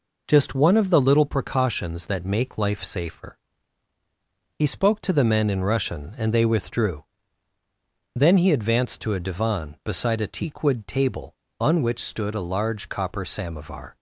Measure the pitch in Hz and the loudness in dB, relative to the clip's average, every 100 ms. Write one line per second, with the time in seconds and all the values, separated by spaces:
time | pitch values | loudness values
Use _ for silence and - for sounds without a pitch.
0 | _ _ - 147 - 131 151 214 196 170 | _ _ 4 4 4 2 4 4 4 4
1 | 131 143 147 139 - 131 127 - 87 82 | 4 4 2 -2 -2 -2 0 -2 -4 -6
2 | - 95 90 104 113 - 101 104 - 98 | -4 -4 -2 -2 -2 -2 -2 -2 -4 -4
3 | 85 - - - _ _ _ _ _ _ | -6 -10 -18 -18 _ _ _ _ _ _
4 | _ _ _ _ _ _ 151 - 196 220 | _ _ _ _ _ _ -2 2 2 2
5 | - 156 117 110 107 98 95 113 - 80 | 0 2 2 2 2 0 0 0 -2 -6
6 | 76 110 110 117 113 113 - - 107 76 | -10 -4 0 2 2 0 -2 -2 -2 -2
7 | _ _ _ _ _ _ _ _ _ _ | _ _ _ _ _ _ _ _ _ _
8 | _ 120 147 190 185 139 107 117 123 - | _ 2 4 6 4 2 2 0 0 -4
9 | - 95 87 87 113 95 78 73 - 104 | -2 -2 -4 -2 -2 -2 -6 -8 -4 -2
10 | 120 113 104 - 160 - 147 123 - 131 | 0 -2 -4 -4 -6 -2 -2 -2 -4 -2
11 | 135 78 67 _ _ _ 120 170 120 117 | -2 -2 -12 _ _ _ 0 2 0 0
12 | - - 104 104 87 95 113 110 - - | -2 -2 -4 -4 -4 -2 -2 -4 -6 -6
13 | 92 104 92 - 87 80 73 - - _ | -4 -4 -4 -4 -4 -8 -10 -12 -14 _